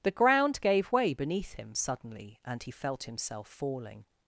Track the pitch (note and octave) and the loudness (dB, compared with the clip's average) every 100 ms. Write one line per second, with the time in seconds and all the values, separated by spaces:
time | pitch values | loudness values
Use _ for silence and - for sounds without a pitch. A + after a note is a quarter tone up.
0 | G3 - A#3+ C#4 C#4+ C#4 G3+ G3 F#3+ B3 | -2 4 6 6 4 2 4 4 4 2
1 | A3 C3 C#3+ F#3 - - A2 A2 - B2+ | 2 0 -2 -2 -4 -10 -8 -6 -4 -6
2 | A#2+ A2 G#2 A2 - A#2+ - - C#3+ C3+ | -8 -12 -14 -14 -10 -8 -8 -6 -6 -6
3 | - A#2 - G#2+ G#2 - C#3+ C3 A2 G#2+ | -8 -8 -8 -8 -12 -8 -6 -4 -8 -14
4 | G#2 _ | -20 _